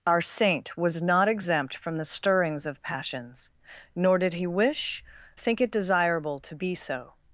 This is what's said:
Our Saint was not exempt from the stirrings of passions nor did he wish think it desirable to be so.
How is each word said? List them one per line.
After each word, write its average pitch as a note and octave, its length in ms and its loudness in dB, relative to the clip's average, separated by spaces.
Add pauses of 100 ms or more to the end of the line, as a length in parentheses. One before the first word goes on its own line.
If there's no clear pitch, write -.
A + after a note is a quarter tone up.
Our E3+ 140 4
Saint E3+ 540 0
was E3+ 280 0
not F3+ 240 4
exempt E3+ 500 0
from E3 200 -6
the D#3 80 -4
stirrings F#3 600 0
of D3 160 -8
passions C3 680 -8 (440)
nor F#3 220 4
did F3+ 160 2
he F3 140 -4
wish G#3 560 0 (320)
think A#3 260 -2
it A#3+ 100 0
desirable F3 680 0
to - 160 -14
be F3+ 180 -4
so. B2+ 400 -8 (200)